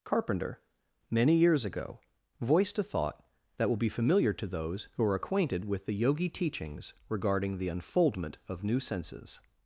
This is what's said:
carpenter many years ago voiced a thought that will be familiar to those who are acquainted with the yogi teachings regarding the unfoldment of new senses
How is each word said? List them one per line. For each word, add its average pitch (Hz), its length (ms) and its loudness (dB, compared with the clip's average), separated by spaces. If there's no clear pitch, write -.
carpenter - 560 -2
many 120 240 6
years 165 280 4
ago - 380 -6
voiced 160 400 2
a 196 40 -2
thought - 400 -2
that 113 120 2
will 113 80 2
be 113 120 2
familiar 123 440 2
to 98 140 -6
those 85 480 -4
who 120 80 2
are 101 120 4
acquainted 127 500 -2
with 101 200 -4
the 107 80 -2
yogi 147 360 0
teachings 78 640 -6
regarding 98 520 -2
the 90 100 -2
unfoldment 90 800 0
of 92 160 -6
new 110 160 0
senses - 640 -8